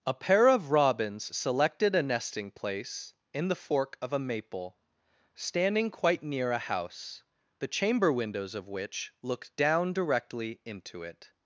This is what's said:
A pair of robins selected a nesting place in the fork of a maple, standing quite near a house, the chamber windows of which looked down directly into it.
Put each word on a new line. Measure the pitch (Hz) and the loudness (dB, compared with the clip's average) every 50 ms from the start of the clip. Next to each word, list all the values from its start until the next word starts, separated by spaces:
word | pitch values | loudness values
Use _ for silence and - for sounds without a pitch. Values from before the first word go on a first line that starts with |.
| _ | _
A | 131 127 | -4 -6
pair | - - - 190 208 233 | -4 2 4 6 8 8
of | 262 262 233 165 139 | 6 6 4 2 4
robins | 147 151 143 135 123 113 110 104 101 107 - - - | 4 6 6 6 4 2 -2 -4 -4 -8 -10 -8 -8
selected | - - 139 123 131 147 151 - _ 214 208 190 | -4 -2 0 2 2 2 2 2 _ 0 2 2
a | 175 | 2
nesting | 143 135 127 113 - - - 107 101 101 | 2 2 -2 -2 -2 -4 -6 -6 -8 -8
place | _ - - 104 98 98 123 - - - - - _ _ _ _ - | _ -6 -4 -4 -4 -4 -6 -8 -12 -12 -14 -14 _ _ _ _ -6
in | 139 170 185 | -4 -2 -2
the | 180 - | -2 -4
fork | - - 151 139 135 - - _ | -2 0 0 0 0 -2 -6 _
of | 131 123 | -6 -4
a | 143 139 | -4 -4
maple, | 135 131 117 107 - _ - 92 90 92 _ _ _ _ _ _ _ _ _ _ _ _ _ | -2 -2 -4 -6 -6 _ -8 -8 -8 -10 _ _ _ _ _ _ _ _ _ _ _ _ _
standing | - - - - 175 180 196 208 214 226 220 | -12 -12 -4 0 2 2 2 2 2 0 0
quite | - - - 170 180 - - | -2 0 2 2 2 2 -2
near | 151 143 131 127 123 | -4 -2 -2 0 0
a | 120 | 0
house, | 117 - - 107 92 87 87 - - - - - - _ _ _ _ _ _ _ _ | -2 -2 -2 -2 -2 -2 -6 -10 -14 -14 -14 -16 -18 _ _ _ _ _ _ _ _
the | 135 | -8
chamber | 131 - - 196 208 240 240 196 165 | -6 -2 -2 0 0 2 4 4 4
windows | 135 123 113 107 101 101 98 95 101 | 4 2 0 -2 -2 -6 -6 -4 -6
of | 104 90 | -8 -8
which | 101 98 95 98 107 - - - - _ _ | -6 -4 -4 -4 -4 -6 -10 -10 -10 _ _
looked | - 123 127 - - - _ | -6 -6 -6 -6 -6 -14 _
down | - 143 151 160 170 180 180 180 | 2 2 4 4 2 2 0 -2
directly | 190 180 156 135 120 - _ - 117 113 113 113 _ _ | -2 0 2 2 0 0 _ -6 -6 -6 -6 -6 _ _
into | 117 107 95 _ - - 87 85 | -12 -12 -12 _ -12 -12 -10 -10
it. | 85 82 _ - - _ _ _ | -10 -12 _ -20 -20 _ _ _